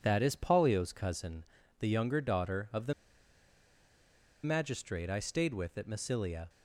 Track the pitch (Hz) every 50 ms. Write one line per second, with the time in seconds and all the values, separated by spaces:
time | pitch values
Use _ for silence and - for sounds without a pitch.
0 | - 110 104 104 120 143 - - - - 175 180 170 135 107 92 90 - - -
1 | 107 92 85 - - 87 80 82 82 - - - _ _ _ _ - 110 107 110
2 | 113 123 139 151 139 123 101 90 90 92 95 98 104 107 - 110 117 135 147 _
3 | _ _ - - _ _ _ _ _ _ _ _ _ _ _ _ _ _ _ _
4 | _ _ _ _ _ _ _ _ - 151 156 160 156 - 123 - - - 98 85
5 | 85 87 95 104 - - - 165 165 165 120 95 87 85 _ - 95 98 110 104
6 | - - 127 117 101 90 82 82 82 85 _ _